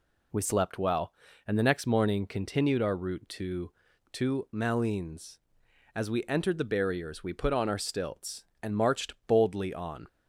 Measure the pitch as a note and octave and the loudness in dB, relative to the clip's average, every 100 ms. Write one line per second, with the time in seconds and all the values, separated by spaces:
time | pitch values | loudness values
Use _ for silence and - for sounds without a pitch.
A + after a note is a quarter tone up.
0 | _ _ _ G#2+ - G2+ F#2 - F#2+ E2+ | _ _ _ -4 2 2 2 0 0 0
1 | E2+ _ - - - G#2+ A#2+ C#3 A#2+ A2+ | -2 _ -20 -14 -2 2 2 2 2 4
2 | G#2+ G2+ G2 G2+ G2 C#3 C#3+ C3 G#2+ F#2+ | 4 2 -2 -4 -2 0 2 2 2 0
3 | F#2 F2+ - - F#2 F2+ F#2 _ _ _ | -2 -6 -8 -8 -6 -4 -6 _ _ _
4 | _ - B2+ C3+ - G#2+ A2+ A#2 A#2 G2+ | _ -2 0 0 -4 -4 0 2 0 0
5 | E2+ D#2+ - - _ _ _ _ _ A2 | -4 -10 -16 -20 _ _ _ _ _ -6
6 | G#2+ A#2 - D3 F#3 E3 A#2+ G#2 F#2+ F2+ | -2 -2 0 0 0 -2 0 2 2 0
7 | D#2+ D2+ F#2 E2+ C#3+ C3+ A2 G2+ - G2+ | -6 -6 -8 -2 0 2 2 0 -2 -2
8 | E2 - - - _ _ A2 G#2 A2+ C3+ | -4 -6 -12 -14 _ _ -4 2 2 2
9 | - - - A2+ A2 G2 F#2+ - F2 C#2 | -4 -12 4 6 6 2 -6 -6 -8 -10
10 | - _ | -16 _